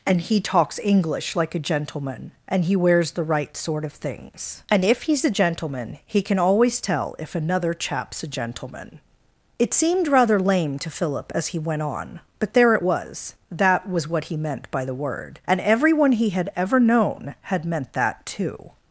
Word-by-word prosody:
"And 185 -2 +3
he 205 +5 +1
talks 170 -5 +1
English 195 -6 +1
like 165 -2 -1
a 160 -4 -4
gentleman, 145 -4 -4 0.2
and 190 -1 +1
he 190 +4 +1
wears 175 -4 +4
the 170 - -3
right 155 -2 -2
sort 155 -1 -4
of 150 - -9
things, - - -9
and 200 -3 +5
if 235 +6 +3
he's 300 -4 +1
a 310 - +4
gentleman 165 - -2
he 205 -3 +1
can 200 -1 0
always 230 +7 +4
tell 185 - -2
if 155 +2 -10
another 170 +1 -1
chap's 170 - -5
a - - -6
gentleman." 125 -5 -9 0.6
It 235 - +2
seemed 345 +2 +3
rather 245 -7 +5
lame 180 -7 +1
to 165 +2 -6
Philip 150 -3 -4
as 165 -1 -1
he 170 - -5
went 155 -1 -3
on, 150 +3 -7 0.2
but 215 +2 -3
there 240 -2 +7
it 180 - 0
was: 180 0 -3 0.2
that 185 +2 +3
was 170 -4 -2
what 160 -1 -2
he 165 -1 -6
meant 150 -5 -6
by 130 -2 -3
the 130 - -5
word, 135 0 -7
and 185 0 +3
everyone 290 +6 +5
he 230 -2 +2
had 185 0 -2
ever 185 +9 +2
known 230 - +3
had 185 -4 -3
meant 160 -6 -5
that - - -1
too. - - -6
175 Hz, 195 wpm, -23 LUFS, 155-210 Hz, 0.6 s, there